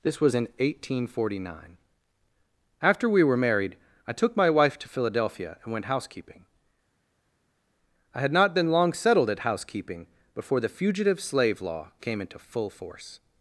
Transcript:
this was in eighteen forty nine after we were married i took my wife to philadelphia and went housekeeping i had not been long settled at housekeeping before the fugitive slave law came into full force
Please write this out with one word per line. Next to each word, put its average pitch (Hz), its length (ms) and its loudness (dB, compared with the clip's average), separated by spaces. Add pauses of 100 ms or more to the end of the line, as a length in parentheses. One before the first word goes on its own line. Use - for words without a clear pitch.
this 156 160 -2
was 135 160 4
in 120 140 0 (120)
eighteen 131 480 -2
forty 104 340 -4
nine 85 360 -14 (1040)
after 202 280 2
we 202 140 6
were 135 140 4
married 107 380 0 (320)
i 117 60 -8
took 233 220 0
my 185 140 4
wife 151 300 4
to - 100 -16
philadelphia 110 760 -4
and 113 100 -8
went 107 120 -6
housekeeping - 600 -8 (1700)
i 127 60 -4
had 139 120 0
not 185 220 2
been 165 160 2
long 170 220 4
settled 185 360 2
at 104 100 -4
housekeeping 95 680 -6 (260)
before 127 260 -2
the 110 100 -2
fugitive 196 520 -2
slave 117 400 0
law 80 300 -8 (100)
came 110 200 -6
into - 180 -12
full 107 320 -8
force - 480 -18 (220)